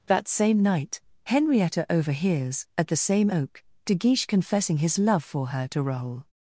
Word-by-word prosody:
That 190 -2 +2
same 215 -1 +3
night, 180 -7 -1 0.3
Henrietta 225 - +2
overhears, 150 -4 -1
at 170 -2 0
the 165 -2 -1
same 205 +6 +3
oak, 160 -9 -3 0.2
De 205 - +1
Guiche 245 +7 +2
confessing 195 -3 0
his 160 +1 +1
love 200 -6 +2
for 135 -4 -5
her 130 -1 -5
to 145 0 -3
Raoul. 125 -1 -6
170 Hz, 170 wpm, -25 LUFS, 140-205 Hz, 0.3 s, same